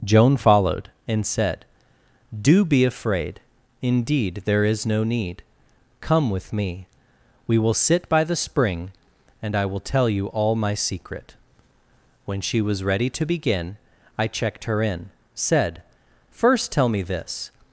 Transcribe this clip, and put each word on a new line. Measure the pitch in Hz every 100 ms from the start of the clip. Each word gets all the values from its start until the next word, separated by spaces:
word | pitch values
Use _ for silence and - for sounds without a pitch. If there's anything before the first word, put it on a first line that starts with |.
Joan | 98 110 123
followed, | 139 113 104 90 87 - _ -
and | 110 101
said: | - 98 - - _ _ _ _ _ _ 110
"Do | 117 185
be | 180 135
afraid; | 127 - 113 95 80 - _ _ _ _
indeed | 123 123 120 147 98 92
there | 107 104
is | 104 110 113
no | 107
need. | 110 120 92 87 _ _ _ _ _ _
Come | - 160 135
with | 95 -
me. | 107 98 90 92 _ _ _ _ _ -
We | 113
will | 110
sit | 107 - 175 -
by | 160
the | 160 170
spring | - - 113 87 90 - _ _ _ _
and | 107
I | 101
will | 98 98
tell | - 135 120
you | 101 98
all | 110 107
my | 113 104
secret." | 104 - 92 - - - - _ _ _ _ _ _ _ _
When | - 98
she | - 117
was | 104 98
ready | 95 98 127
to | -
begin, | 156 170 143 95 85 101 _ _ _ -
I | 110
checked | - 110 -
her | - 107
in | 110 87 95 _ _
said: | - - 156 92 85 _ _ _ _ _
"First | - 233 254 -
tell | - 123
me | 104
this. | 90 87 - - - _ _